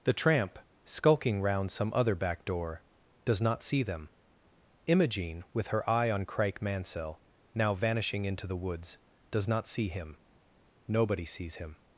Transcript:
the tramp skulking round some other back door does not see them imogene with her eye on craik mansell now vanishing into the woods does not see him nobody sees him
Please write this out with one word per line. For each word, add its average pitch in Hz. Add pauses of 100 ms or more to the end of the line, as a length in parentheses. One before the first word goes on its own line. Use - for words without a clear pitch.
the 131
tramp 135 (260)
skulking 131
round 98
some 110
other 113
back 87
door 85 (400)
does 107
not 113
see 139
them 82 (800)
imogene 101 (100)
with 113
her -
eye 117
on 98
craik 101
mansell 92 (320)
now 107
vanishing 107
into 98
the 92
woods 87 (320)
does 101
not 113
see 107
him 80 (680)
nobody 104
sees -
him 78 (180)